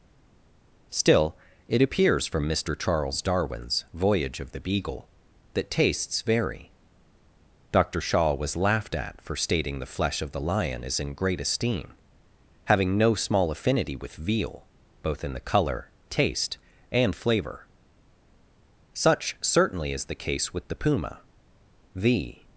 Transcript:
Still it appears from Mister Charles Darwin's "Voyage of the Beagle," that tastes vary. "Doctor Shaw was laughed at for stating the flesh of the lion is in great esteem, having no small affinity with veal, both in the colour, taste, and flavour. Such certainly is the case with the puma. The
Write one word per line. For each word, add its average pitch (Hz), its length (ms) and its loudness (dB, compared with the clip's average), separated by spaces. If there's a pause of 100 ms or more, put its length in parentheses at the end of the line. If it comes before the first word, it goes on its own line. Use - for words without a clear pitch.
(920)
Still 80 480 4 (300)
it 117 120 2
appears 135 460 4
from 76 220 0
Mister 78 260 -2
Charles 76 480 -2
Darwin's 62 680 -2
"Voyage 82 480 0
of 69 100 -8
the 71 80 -10
Beagle," 87 500 -4 (460)
that - 160 -2
tastes - 520 0
vary. 110 500 -2 (1000)
"Doctor 87 280 2
Shaw 80 340 2
was 73 220 -4
laughed 101 380 0
at - 260 -6
for - 160 -8
stating 71 440 -2
the 65 140 -10
flesh 78 280 -2
of 71 100 -6
the 71 80 -6
lion 73 440 -2
is 65 140 -4
in 71 140 -4
great 90 300 -2
esteem, 95 560 -4 (680)
having 95 320 2
no 110 180 6
small 95 360 0
affinity 90 460 -2
with 67 200 -10
veal, 92 520 -4 (340)
both 78 240 -2
in 69 80 -4
the 65 80 -8
colour, 71 500 0 (160)
taste, - 480 -2 (340)
and 120 240 2
flavour. - 540 -2 (1300)
Such - 480 2
certainly 80 500 2
is 67 140 -6
the 80 80 -6
case - 400 -4
with - 160 -6
the 82 60 -4
puma. 120 500 -2 (680)
The 95 520 0 (100)